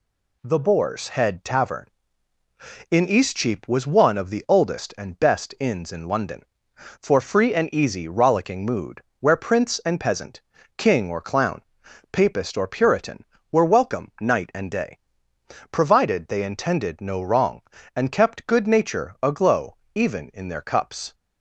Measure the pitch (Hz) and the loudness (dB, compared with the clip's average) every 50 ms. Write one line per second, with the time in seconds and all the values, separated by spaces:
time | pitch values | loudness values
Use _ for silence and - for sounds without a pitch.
0 | _ _ _ _ _ _ _ _ - 120 156 156 139 202 208 160 92 - - - | _ _ _ _ _ _ _ _ -2 -2 -2 0 2 2 2 2 0 -2 -4 -10
1 | - - - 131 120 104 95 87 _ - 127 135 127 - - 58 - _ _ _ | -12 -6 -2 0 0 0 -2 -6 _ -2 0 0 0 0 -4 -12 -12 _ _ _
2 | _ _ _ _ _ _ _ _ _ _ _ _ - - - - - _ 175 165 | _ _ _ _ _ _ _ _ _ _ _ _ -20 -20 -20 -20 -4 _ 2 2
3 | 180 180 202 233 269 - - - - 123 104 - - - 120 131 127 143 156 220 | 2 4 2 2 2 0 -4 -2 -2 -2 -2 -2 -2 -2 -2 -2 -2 2 4 6
4 | 190 123 104 101 95 95 107 104 - - 190 196 151 92 - - - - - - | 6 6 4 0 -4 -4 -6 -8 2 4 4 4 4 2 -2 -10 -10 -14 -14 -12
5 | 104 95 87 _ 156 147 113 - - - - _ 135 127 104 90 85 - 95 82 | -12 -12 -4 _ 2 2 2 0 -4 -16 -8 _ -4 -4 -4 -6 -8 -10 -12 -12
6 | 82 85 98 110 104 82 - - _ _ _ _ _ _ _ _ - - - _ | -6 -4 -4 -4 -4 -8 -10 -14 _ _ _ _ _ _ _ _ -20 -20 -20 _
7 | - - 147 135 - - - 202 220 247 - 165 165 - - 151 151 123 95 92 | 0 2 2 2 2 2 2 2 2 4 2 -2 -2 -2 0 0 0 0 -2 -6
8 | 80 80 87 107 120 135 117 95 - - 92 92 98 117 127 101 80 62 60 - | -8 -6 0 2 4 4 4 2 -2 -6 -8 -6 -4 -4 -2 -4 -4 -8 -12 -18
9 | _ _ _ _ - 143 165 - - - 233 233 247 240 - - _ 170 175 170 | _ _ _ _ 2 2 2 2 0 0 2 2 2 0 -4 -6 _ -4 -4 -2
10 | - 120 101 - - - - - _ _ _ _ _ _ _ - - 233 185 127 | -2 -2 -4 -4 -6 -14 -18 -20 _ _ _ _ _ _ _ 0 2 2 4 4
11 | 98 87 85 82 - - - 135 131 95 80 - _ _ _ _ _ - - - | 0 -4 -6 -8 -6 -2 0 0 0 0 -4 -8 _ _ _ _ _ -20 -20 -20
12 | _ _ - 190 196 196 - 101 87 - - - 95 95 - - 226 233 135 - | _ _ 0 2 2 2 2 -4 -6 -4 -4 -4 -4 -4 -2 2 2 2 2 0
13 | - - 98 101 - _ _ _ _ _ - 160 170 165 196 240 254 - - 87 | -4 -12 -16 -16 -20 _ _ _ _ _ 2 2 4 6 4 4 4 2 -4 -8
14 | 85 - _ - 107 117 123 104 87 - - 95 98 92 95 95 80 - - _ | -8 -14 _ -4 0 0 0 0 -2 -6 -10 -10 -8 -6 -6 -6 -6 -8 -10 _
15 | _ _ _ _ _ _ _ _ _ _ - - - _ - - 160 143 208 247 | _ _ _ _ _ _ _ _ _ _ -20 -20 -20 _ 0 0 4 4 4 4
16 | 262 147 98 90 82 - 110 101 101 98 101 - - 170 180 165 110 87 80 _ | 4 2 -2 -4 -4 -4 -4 -4 -4 -4 -6 -6 -4 -2 -2 -2 -2 -4 -6 _
17 | 98 98 98 92 92 90 110 131 120 80 57 60 _ _ _ - - - _ 127 | -8 -6 -6 -4 -2 0 2 2 2 0 -2 -8 _ _ _ -20 -20 -8 _ -4
18 | 127 131 - - 214 226 - - _ - 233 240 202 220 220 220 220 - - 92 | -4 -2 2 2 2 2 2 -10 _ 0 0 0 2 2 2 2 0 -2 -6 -6
19 | - 87 95 _ - 143 147 - 196 175 117 82 69 - _ _ _ _ _ 208 | -8 -8 -6 _ -2 -2 0 2 2 2 2 2 -2 -8 _ _ _ _ _ -2
20 | 240 196 110 85 73 64 _ 98 92 90 82 76 - - - 104 - _ - - | -2 -2 -2 -6 -10 -10 _ -12 -10 -8 -8 -8 -6 -2 -2 -2 -2 _ -14 -14
21 | - - _ _ _ _ _ _ | -14 -14 _ _ _ _ _ _